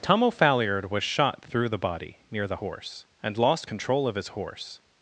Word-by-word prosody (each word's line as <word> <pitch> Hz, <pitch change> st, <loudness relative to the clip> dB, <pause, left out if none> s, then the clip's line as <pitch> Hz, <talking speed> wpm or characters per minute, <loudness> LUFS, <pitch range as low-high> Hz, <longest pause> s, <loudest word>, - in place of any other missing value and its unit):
Tom 215 Hz, +4 st, +5 dB
O'Phalliard 120 Hz, -, +4 dB
was 105 Hz, 0 st, -1 dB
shot -, -, +1 dB
through 120 Hz, 0 st, 0 dB
the 110 Hz, -, -2 dB
body, 85 Hz, -3 st, -5 dB
near 105 Hz, -2 st, -2 dB
the 95 Hz, -, -4 dB
horse, -, -, -9 dB
and 110 Hz, 0 st, -4 dB
lost 160 Hz, +8 st, +3 dB
control 125 Hz, +5 st, -1 dB
of 115 Hz, -, -6 dB
his 100 Hz, -, -5 dB
horse. -, -, -10 dB
110 Hz, 190 wpm, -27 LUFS, 100-130 Hz, -, Tom